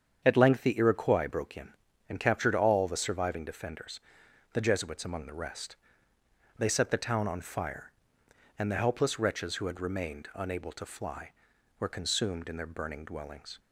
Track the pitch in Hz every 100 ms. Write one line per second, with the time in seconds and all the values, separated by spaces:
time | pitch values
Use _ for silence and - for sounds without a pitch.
0 | _ _ 135 123 131 127 131 107 113 -
1 | - 98 73 82 71 - - _ _ _
2 | _ 95 123 110 120 98 110 101 92 90
3 | - 92 90 90 78 - 85 78 - -
4 | _ - - _ _ 117 110 98 82 80
5 | 90 85 73 76 78 - - - _ _
6 | _ _ _ _ _ - 110 - 123 117
7 | - 113 104 87 - - 80 67 - _
8 | _ _ _ _ _ - 104 92 120 -
9 | 139 - 110 - 87 - 95 87 90 95
10 | 85 73 - - 92 90 80 - - -
11 | 92 73 80 _ _ _ _ _ 101 -
12 | - - 107 85 85 80 82 82 78 73
13 | 78 80 73 73 - - _